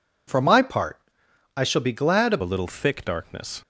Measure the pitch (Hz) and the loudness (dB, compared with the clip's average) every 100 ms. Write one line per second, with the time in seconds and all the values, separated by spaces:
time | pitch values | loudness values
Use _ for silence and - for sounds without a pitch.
0 | _ _ - 131 147 226 262 110 90 - | _ _ -2 0 6 6 4 -2 -4 -8
1 | _ _ _ _ _ - 131 160 123 113 | _ _ _ _ _ -4 0 0 -2 -2
2 | 147 196 240 190 90 92 90 - 143 - | 0 2 2 0 -2 -2 -4 -2 -2 -2
3 | - 82 - - - - | -6 -6 -6 -14 -12 -12